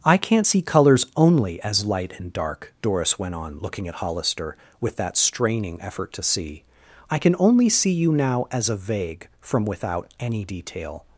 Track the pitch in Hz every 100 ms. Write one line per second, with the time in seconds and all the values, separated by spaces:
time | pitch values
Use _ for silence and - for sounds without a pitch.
0 | 156 185 - 226 208 196 - 156 143 131
1 | - - 160 165 98 82 104 98 104 95
2 | 90 - 90 90 78 76 - _ 113 92
3 | 82 - 90 85 80 73 95 - 90 -
4 | 90 85 - - 78 - - _ 117 -
5 | 90 - - - 117 113 98 85 98 -
6 | 90 - - - 78 76 _ _ _ -
7 | - 151 175 165 190 240 240 - 196 175
8 | 170 147 139 123 - 127 110 104 95 107
9 | 85 82 - _ - 127 104 95 101 87
10 | - - 120 110 95 92 82 - 76 76
11 | -